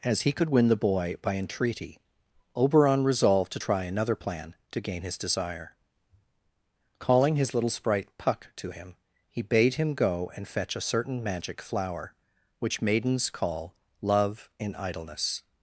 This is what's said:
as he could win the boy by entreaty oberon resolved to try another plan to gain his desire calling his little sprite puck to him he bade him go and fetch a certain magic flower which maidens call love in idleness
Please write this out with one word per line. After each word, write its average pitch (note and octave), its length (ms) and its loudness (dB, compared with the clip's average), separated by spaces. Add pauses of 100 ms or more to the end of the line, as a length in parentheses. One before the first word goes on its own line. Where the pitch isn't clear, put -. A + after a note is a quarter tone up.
as A#2+ 180 0
he C#3+ 100 2
could D#3+ 180 -2
win B2 180 6
the A2+ 80 6
boy F#2+ 460 0
by G2 140 -2
entreaty G2 640 -6 (560)
oberon C#3 480 6
resolved A2 500 4
to - 60 -10
try G2 260 -2
another G#2 320 0
plan E2+ 400 -8 (160)
to A#2 100 -6
gain F#2 200 -6
his F2 160 -8
desire F2 580 -6 (1200)
calling C3 360 4
his C#3+ 180 0
little A#2 160 0
sprite G#2 480 -2
puck - 400 -2
to - 140 -8
him F#2 240 -16 (320)
he - 140 -6
bade A2+ 340 4
him D#3 200 -2
go F2+ 400 0
and G2+ 120 -10
fetch - 280 -6
a G#2 60 -6
certain A#2+ 420 -2
magic F#2 380 -6
flower F#2 540 -6 (440)
which - 220 -4
maidens A#2 480 0
call E2 460 -6 (260)
love G#2 560 0
in G#2 180 -6
idleness E2 680 -8 (200)